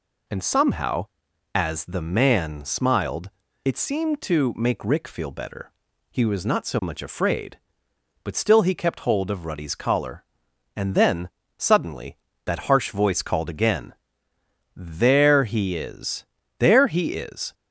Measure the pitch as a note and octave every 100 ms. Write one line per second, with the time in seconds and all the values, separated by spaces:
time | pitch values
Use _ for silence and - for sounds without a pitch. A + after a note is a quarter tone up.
0 | _ _ _ F#2+ - C4+ D4+ D#2 C2 C2+
1 | F#2+ _ _ _ _ G2 E2 D#2+ - F2+
2 | D#2+ G2 C3+ A2 D#2 D2+ C#2+ - B2+ A#2
3 | D2+ C#2+ F#2 _ _ _ C#3 B2 - D4
4 | D#4+ D4 - E3 C3 - A#2 A#2+ G2+ D#3
5 | - - D2+ C2 A1 - - _ _ _
6 | _ - A2+ G2 G2 F#3+ - A#2+ F2 D#2
7 | D2 - F#3+ D#2+ G1+ - _ _ _ _
8 | _ _ - - - A3 F3+ F3+ E3+ -
9 | - G#2 F#2+ F#2+ E2 D2 D2 - - G2+
10 | C2 - _ _ _ _ _ - G2 G2
11 | G#3 F2 F2 _ _ _ - - F2+ C2
12 | B1+ - _ _ - E2+ - C3+ - G2+
13 | G#2 F2+ - E2+ D#2 D#2 A2 E2+ A1+ -
14 | _ _ _ _ _ _ _ - E2+ D#2+
15 | A#2+ C#3 D3 D3 A#2 A2 F#2+ E2+ B1+ G1+
16 | A1+ - _ _ _ _ B2 A#3+ C4 D#3+
17 | E3 D#2+ C2 - - _ _